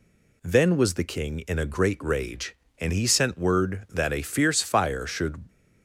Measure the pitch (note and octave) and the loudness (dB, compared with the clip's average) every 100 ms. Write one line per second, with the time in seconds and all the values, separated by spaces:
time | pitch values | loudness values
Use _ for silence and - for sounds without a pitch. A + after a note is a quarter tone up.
0 | _ _ _ _ F2 A#2 E3+ D#3+ A#2 F2+ | _ _ _ _ 4 4 6 4 2 2
1 | E2+ - D2 D#2+ - E2 D2+ D#2 F#2+ G2+ | -4 -4 -4 -6 -4 -2 -2 2 0 0
2 | D#2 C#2+ B1 A#1+ - _ _ _ E2 F#2 | -2 -2 -2 -8 -12 _ _ _ -2 0
3 | A#2 - C3 F2+ F2 F#2 F#2+ G2 - - | 2 2 0 0 2 2 0 -4 -6 -2
4 | D2+ C#2+ D2 - D3+ D3+ - A2 E2 C2 | -2 -2 -4 0 0 0 0 0 0 -4
5 | B1+ - E2 D#2 - _ _ _ | -8 -4 -4 -4 -18 _ _ _